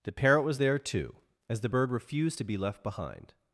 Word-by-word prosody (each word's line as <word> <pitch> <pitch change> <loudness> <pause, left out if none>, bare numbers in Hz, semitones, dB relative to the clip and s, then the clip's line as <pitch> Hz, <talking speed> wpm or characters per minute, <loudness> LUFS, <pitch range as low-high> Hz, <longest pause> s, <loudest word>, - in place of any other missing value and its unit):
The - - -7
parrot 140 +2 +6
was 150 -2 -1
there, 140 0 +4
too, 140 - -4 0.3
as 115 -1 -3
the 125 - -1
bird 130 +1 +2
refused 145 +7 -2
to - - -3
be 105 -2 -4
left 100 +1 -4
behind. - - -9
130 Hz, 220 wpm, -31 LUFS, 115-140 Hz, 0.3 s, parrot